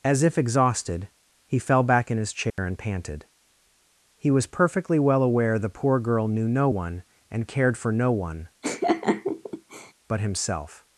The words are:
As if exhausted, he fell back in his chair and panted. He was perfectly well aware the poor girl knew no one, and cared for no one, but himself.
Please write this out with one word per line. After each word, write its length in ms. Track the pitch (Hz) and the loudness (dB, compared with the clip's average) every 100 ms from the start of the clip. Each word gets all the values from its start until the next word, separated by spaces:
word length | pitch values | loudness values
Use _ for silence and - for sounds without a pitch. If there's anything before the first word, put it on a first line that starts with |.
As 200 | 135 139 | 2 4
if 160 | 160 165 | 2 2
exhausted, 680 | 120 127 127 120 - 85 98 _ _ _ | 0 2 2 0 -4 -6 -8 _ _ _
he 140 | _ 127 | _ -4
fell 240 | - 131 | 2 2
back 260 | 127 120 120 | 6 2 2
in 80 | 113 | -4
his 160 | 107 | -4
chair 320 | - 117 - | -4 -6 -4
and 100 | 92 | -6
panted. 500 | 92 110 95 82 76 - _ _ _ _ _ _ _ _ _ | -4 -6 -6 -8 -12 -14 _ _ _ _ _ _ _ _ _
He 140 | 147 | 2
was 160 | 135 - | 2 2
perfectly 500 | - 175 190 180 160 | 0 2 0 0 2
well 240 | 139 135 | 4 4
aware 380 | 127 120 113 110 | 4 2 2 0
the 100 | 104 | -2
poor 300 | - 139 131 | -2 0 0
girl 280 | 117 113 110 | 2 0 0
knew 200 | 110 113 | 0 0
no 220 | 127 139 | 2 2
one, 360 | 101 85 87 - _ _ | 0 -4 -8 -12 _ _
and 200 | 110 110 | -8 -6
cared 280 | 139 127 117 | 0 0 0
for 140 | 117 | -2
no 220 | 110 127 | 0 0
one, 340 | 110 85 80 82 _ 285 - - 330 - - - - - - _ - - _ _ | 0 -4 -10 -14 _ -8 -4 -2 -2 -2 -2 -4 -8 -10 -16 _ -20 -20 _ _
but 120 | 107 | -4
himself. 680 | 107 92 - 85 73 - _ | -2 -4 -4 -6 -8 -18 _